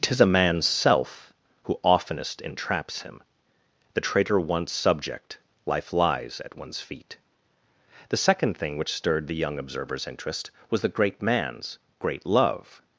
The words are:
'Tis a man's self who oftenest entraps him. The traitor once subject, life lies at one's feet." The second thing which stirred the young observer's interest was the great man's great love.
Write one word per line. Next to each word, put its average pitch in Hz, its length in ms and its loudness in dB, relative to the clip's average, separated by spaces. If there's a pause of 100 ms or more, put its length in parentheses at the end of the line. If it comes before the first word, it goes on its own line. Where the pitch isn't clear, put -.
'Tis 123 180 -2
a 120 60 10
man's 90 420 4
self - 640 0 (320)
who - 200 -4
oftenest 90 580 2
entraps - 600 -6
him. - 180 -16 (720)
The - 80 0
traitor 101 400 2
once 85 320 -2
subject, - 680 -2 (280)
life 73 260 -2
lies 71 520 0
at - 120 -16
one's 73 240 -12
feet." - 360 -16 (920)
The - 80 0
second 120 400 2
thing 73 200 -6
which 78 180 -4
stirred 78 340 0
the 82 80 -4
young 73 220 -2
observer's 67 500 -8
interest - 420 -10 (200)
was 110 120 0
the 107 60 0
great 101 340 0
man's 95 560 -2 (220)
great - 260 -4
love. 98 560 0 (160)